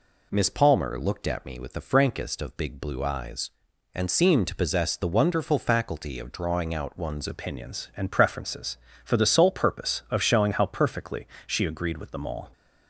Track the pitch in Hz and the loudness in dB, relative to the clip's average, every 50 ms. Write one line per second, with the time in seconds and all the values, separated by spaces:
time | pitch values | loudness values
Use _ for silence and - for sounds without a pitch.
0 | _ _ _ _ _ _ 98 104 95 - _ - 143 147 139 95 71 58 58 62 | _ _ _ _ _ _ 0 0 0 0 _ 4 6 6 6 4 2 -2 -4 -2
1 | 69 92 107 - - 78 62 50 - 69 65 62 64 64 - - - - - 135 | -2 -2 -2 -2 -2 -4 -4 -4 -6 -10 -10 -8 -10 -8 -8 -10 -4 2 4 4
2 | 139 127 - - 64 - - - 76 67 _ - 78 69 69 69 - 76 69 64 | 4 4 0 -4 -6 -6 -6 -8 -8 -8 _ -6 -6 -6 -4 -6 -6 -4 -4 -2
3 | 69 71 69 67 60 57 57 - - - _ _ _ _ _ _ _ _ _ 90 | -2 -2 -2 -4 -6 -8 -8 -10 -10 -10 _ _ _ _ _ _ _ _ _ -4
4 | 92 90 - - 170 190 170 123 90 - - - 90 76 - 87 82 - - - | -4 -2 0 2 4 4 4 4 2 0 0 -2 -2 0 2 0 0 0 -2 -4
5 | - 87 85 107 139 175 165 165 - - 151 127 - - 117 117 113 - 82 76 | -4 0 2 4 2 4 2 -2 0 0 -2 0 2 0 0 0 0 -4 -8 -8
6 | - 76 65 60 58 60 - - 87 87 87 87 85 80 82 78 71 69 - - | -6 -8 -8 -8 -10 -10 -8 -4 -2 0 0 0 0 -2 -2 -2 -4 -6 -6 -6
7 | 87 78 76 73 69 - 73 - - - 73 62 60 - 98 - - - _ - | -4 -4 -4 -4 -6 -6 -8 -6 -8 -8 -8 -8 -10 -10 -10 -12 -12 -12 _ -6
8 | 98 95 - - 110 - - - 85 - - - - - - _ _ - - - | -4 -2 4 4 4 4 2 -8 -10 -10 -10 -10 -10 -10 -12 _ _ -20 -20 -20
9 | _ - 123 104 110 - - - 170 190 185 - - 107 - - - - - - | _ 0 4 4 4 4 6 6 6 6 4 2 0 0 0 0 -6 -6 -6 -6
10 | - - 120 107 - - 123 110 104 104 98 - 104 - - - 151 135 - - | -4 -2 -2 0 2 4 4 4 4 2 4 2 0 0 2 0 0 0 0 -6
11 | - - - - - _ - - - - - - 104 80 78 80 87 85 82 78 | -8 -6 -8 -8 -8 _ -20 -20 -10 -6 -2 0 0 -2 0 -2 -2 -2 -2 -4
12 | - - - 71 71 64 58 55 - - - _ _ _ _ _ _ | -8 -10 -8 -8 -6 -6 -6 -8 -10 -12 -20 _ _ _ _ _ _